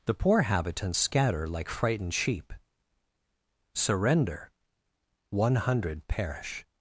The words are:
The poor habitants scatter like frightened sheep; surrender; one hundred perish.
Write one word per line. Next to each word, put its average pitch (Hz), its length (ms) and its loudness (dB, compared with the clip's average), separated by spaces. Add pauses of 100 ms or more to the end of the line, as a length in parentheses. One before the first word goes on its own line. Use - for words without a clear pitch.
The 110 100 0
poor 202 260 4
habitants 90 560 -2
scatter 107 500 0
like 85 220 -4
frightened 101 460 -2
sheep; - 400 -4 (1200)
surrender; 107 800 2 (800)
one 110 240 4
hundred 92 520 -2
perish. - 600 -4 (140)